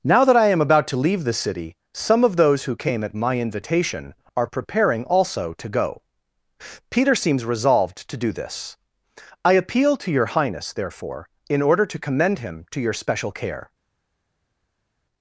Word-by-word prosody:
Now 260 +3 +6
that 255 -2 +7
I 220 -2 +6
am 190 -6 +3
about 150 0 +4
to 130 -1 -2
leave 175 +2 0
the 115 - 0
city, 85 -6 -5 0.2
some 225 +3 +2
of 235 -7 +4
those 145 -5 +4
who 125 - -4
came 115 -2 -3
at 105 - -6
my 120 +4 -1
invitation 115 - -3 0.2
are 120 -1 -1
preparing 130 - 0
also 180 - 0
to - - -12
go. - - -3 0.9
Peter 265 +3 +3
seems 145 - 0
resolved 115 -6 +1
to - - -8
do - - -2
this. - - -9 0.7
I 180 - +7
appeal 250 +10 +3
to 185 - -6
your 120 -8 +1
highness, - - -2
therefore, - - -9 0.2
in 145 -1 +1
order 210 +9 +4
to 165 -5 -9
commend 160 +9 0
him 80 -1 -11
to 140 - -5
your 115 -3 -1
special - - -3
care. - - -8
145 Hz, 170 wpm, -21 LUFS, 115-190 Hz, 0.9 s, that